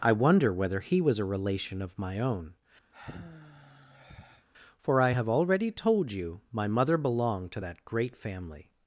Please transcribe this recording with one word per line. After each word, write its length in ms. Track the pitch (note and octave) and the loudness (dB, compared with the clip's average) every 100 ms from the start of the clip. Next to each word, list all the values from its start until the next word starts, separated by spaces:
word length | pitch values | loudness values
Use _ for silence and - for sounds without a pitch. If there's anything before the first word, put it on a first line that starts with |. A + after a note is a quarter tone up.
I 100 | A#2 | 4
wonder 380 | G#2+ C3+ F#3+ B2+ | 4 6 6 4
whether 280 | F2+ F#2+ F#2+ | 2 0 -2
he 200 | - F#3 | 0 2
was 200 | D#3 G#2+ | 2 2
a 60 | |
relation 540 | F#2+ G2 G2 G2 - F#2+ | 0 -2 -2 -4 -4 -6
of 200 | F#2+ - | -8 -6
my 180 | F#2+ G2 | -6 -4
own, 380 | B2+ G2+ D#2 - _ _ _ - - - E3+ D#3+ D3+ C#3+ C#3+ C#3 C3+ C3+ C#3 - - _ _ - - _ | -2 -4 -8 -18 _ _ _ -18 -16 -16 -18 -20 -20 -20 -20 -20 -20 -20 -20 -20 -20 _ _ -20 -20 _
for 200 | - C3+ | 0 4
I 120 | B2+ | 4
have 200 | B2 A2+ | 2 2
already 440 | A#2+ F3 F#3+ A3+ | 2 2 0 0
told 400 | - A3+ G#3+ C#3+ | 0 2 2 0
you 280 | G2 E2+ F2 _ | -4 -6 -10 _
my 160 | A2 G#2 | -4 0
mother 280 | A2 C3+ E3 | 2 2 2
belonged 540 | C#3 A#2+ A#2+ G2 F2+ | 0 0 0 -2 -6
to 80 | G#2+ | -8
that 240 | F2+ E2 - | -10 -12 -6
great 280 | A2+ B2 | -4 -4
family. 540 | B2 A2 F#2 F2 D2+ - _ | -6 -10 -8 -10 -14 -20 _